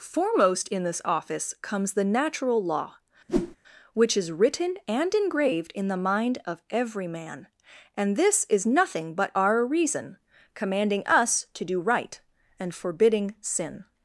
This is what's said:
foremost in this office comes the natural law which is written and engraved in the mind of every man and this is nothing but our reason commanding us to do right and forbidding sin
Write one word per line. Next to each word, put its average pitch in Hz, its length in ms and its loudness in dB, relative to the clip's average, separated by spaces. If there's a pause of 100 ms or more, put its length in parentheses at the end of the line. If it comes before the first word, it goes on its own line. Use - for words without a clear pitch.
foremost 302 680 2
in 190 120 -2
this 175 240 -2
office 160 560 -2
comes 196 320 -2
the 202 100 2
natural 240 580 0
law 151 340 -2 (960)
which 226 240 4
is 170 160 -2
written 294 420 2 (140)
and 311 260 0
engraved 294 580 0
in 196 140 -4
the 190 100 -2
mind 208 480 0
of 170 240 -8
every 220 380 -2
man 160 400 -12 (480)
and 202 220 2
this 403 320 4
is 196 160 2
nothing 220 500 0
but 196 200 -2
our 214 300 2
reason 277 520 -2 (360)
commanding 202 540 0
us - 460 2
to - 100 -10
do 180 160 -2
right 175 400 -2 (400)
and 180 160 -6
forbidding 202 680 0
sin - 420 -6 (200)